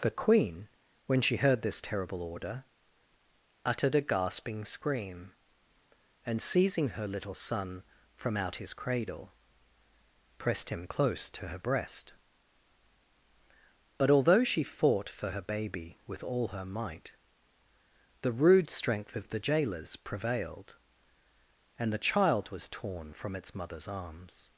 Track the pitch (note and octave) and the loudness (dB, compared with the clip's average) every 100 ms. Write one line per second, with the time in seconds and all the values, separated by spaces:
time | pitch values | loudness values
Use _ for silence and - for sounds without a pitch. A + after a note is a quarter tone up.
0 | A#2+ - - A3+ A2 E2 G#2 _ _ _ | 0 2 6 6 4 -4 -14 _ _ _
1 | - C3 - C3 C#3 B2 A2 - - G#2 | 0 2 4 4 4 4 2 -2 -2 -4
2 | F#2 F#2 E2+ E2+ F2+ A#2+ - _ _ _ | -2 -4 -6 -6 -6 -8 -12 _ _ _
3 | _ _ _ _ _ _ - A#2 C3+ D3 | _ _ _ _ _ _ -2 2 4 4
4 | C#3+ G2 F#2 - - G#2+ G#2+ - D3+ C3 | 4 2 2 -2 -6 -6 -6 -4 -2 -2
5 | G2 F2 F#2 _ _ _ _ _ _ _ | -4 -10 -14 _ _ _ _ _ _ _
6 | _ _ - A2+ - F3+ F#3+ F3+ C#3 G#2+ | _ _ -2 0 4 4 4 4 0 0
7 | G#2+ G2 G2+ F#2 - A2 F#2+ F#2 - _ | -4 -4 -6 -6 -2 -2 -4 -8 -14 _
8 | _ - B2 G#2 F#2 - - - - B2 | _ -6 -2 0 -2 -4 -10 -8 -4 -2
9 | G2+ D#2+ - _ _ _ _ _ _ _ | -2 -8 -12 _ _ _ _ _ _ _
10 | _ _ _ _ - A2+ - F#2+ F2+ - | _ _ _ _ 0 0 -2 -4 -4 0
11 | C#3 E2+ - - F#2 E2 A#2+ C3 - - | 0 0 -6 -8 -8 -6 -2 -2 -2 -10
12 | - - _ _ _ _ _ _ _ _ | -14 -20 _ _ _ _ _ _ _ _
13 | _ _ _ _ _ - _ _ _ _ | _ _ _ _ _ -20 _ _ _ _
14 | C3+ C#3+ C3+ G3+ B3+ - C#3 - D3 G#2 | 6 8 8 6 4 0 -2 2 4 4
15 | - - G2+ G2 F#2 G#2+ G#2+ F2+ E2 - | -2 -6 -4 -4 -4 -4 -4 -6 -10 -14
16 | - F#2+ F2+ B2 A2+ G2 F#2+ G2+ G#2+ E2 | -12 -8 -4 -2 -2 -4 -6 -4 -6 -8
17 | - _ _ _ _ _ _ _ _ _ | -14 _ _ _ _ _ _ _ _ _
18 | _ _ B2+ A#2 D#3+ F#3+ D#3+ - - G#2 | _ _ -4 4 8 8 6 -2 0 -2
19 | G2+ A2+ - A2 - D#3 C3 E2+ D#2+ - | -2 -10 -6 -4 0 0 0 -4 -8 -12
20 | - G2+ A2+ A#2+ E2 E2 - - _ _ | -8 -4 -2 -2 -4 -8 -18 -20 _ _
21 | _ _ _ _ _ _ _ - A2+ G#2+ | _ _ _ _ _ _ _ -4 -2 0
22 | - G3+ F#3 A2+ - F2+ - - G#2+ F2+ | 0 4 4 2 -2 -10 -10 -8 -8 -8
23 | D2+ D2+ G#2+ F#2+ - G2 F2 E2 G#2 G2 | -10 -8 -6 -6 -8 -8 -8 -8 -6 -6
24 | F2 D#2+ F2+ - - | -8 -12 -16 -16 -18